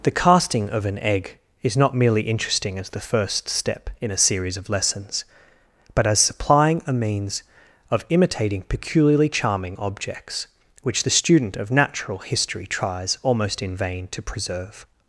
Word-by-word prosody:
The - - +4
casting 175 - +4
of 110 -2 -2
an 100 0 -4
egg 100 -3 -2 0.2
is - - -1
not 135 -1 +4
merely 120 -4 +3
interesting 105 -3 -1
as 95 0 -10
the - - -9
first - - -1
step - - -3
in 120 - -5
a 95 - -6
series 95 -2 +3
of 95 - -12
lessons, 100 0 -1 0.7
but 115 - +2
as 105 -1 +4
supplying 150 +8 +5
a 135 - -1
means 105 -4 -3 0.5
of - - 0
imitating 110 - +1
peculiarly 150 - +3
charming 100 -10 -2
objects, 100 0 -7 0.3
which - - 0
the - - -2
student 125 - +4
of 100 - -7
natural 140 +1 +1
history - - -2
tries 90 0 -2
almost 110 -6 0
in 95 -2 -6
vain 90 -1 -5
to - - -7
preserve. 90 +1 -8
105 Hz, 160 wpm, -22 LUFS, 95-130 Hz, 0.7 s, supplying